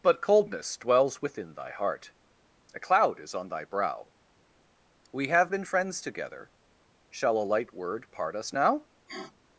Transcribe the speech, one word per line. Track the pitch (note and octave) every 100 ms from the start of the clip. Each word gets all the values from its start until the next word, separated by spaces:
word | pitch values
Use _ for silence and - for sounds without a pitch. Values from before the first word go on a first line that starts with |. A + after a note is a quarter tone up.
But | E3+ E3
coldness | - G#3 E3 F2+ - -
dwells | A#2 B2 C#3 -
within | C#3+ - E2
thy | C#2+ C2
heart, | - G2+ C#2+ - _ _ _ _ _ _
A | -
cloud | - F#3+ F3 F2
is | D2+
on | G2 F#2
thy | E2
brow; | D2+ G2 F#2 A1+ - _ _ _ _ _ _ _ _ _ _
We | C3 C#3
have | E3+ F3
been | G3
friends | F#3+ F#3 F#3+ F3+
together, | - F#2 C#2+ C2+ - _ _ _ _ _ _
Shall | - B2+ A2
a | G2+
light | G#2+ A#2+
word | F#2 F2+ A2 C3
part | - D#2+
us | G#2 -
now? | C#3 D#3+ D4 - _ _ - - _ _